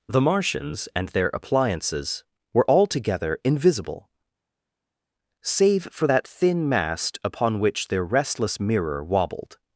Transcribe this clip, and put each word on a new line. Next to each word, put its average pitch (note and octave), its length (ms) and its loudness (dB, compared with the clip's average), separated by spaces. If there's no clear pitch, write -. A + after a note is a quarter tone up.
The A#2 140 2
Martians D3 720 -2
and F#2 140 -2
their F#2 240 0
appliances F2+ 880 -2
were A#2 140 4
altogether A2 760 2
invisible, C3+ 640 0
save G3 500 2
for D3+ 160 0
that C3+ 220 2
thin F3 420 0
mast E2 540 -2
upon A2 360 0
which G#2 300 0
their F#2 160 -2
restless A2+ 540 -2
mirror F2 440 -2
wobbled. F2+ 540 -4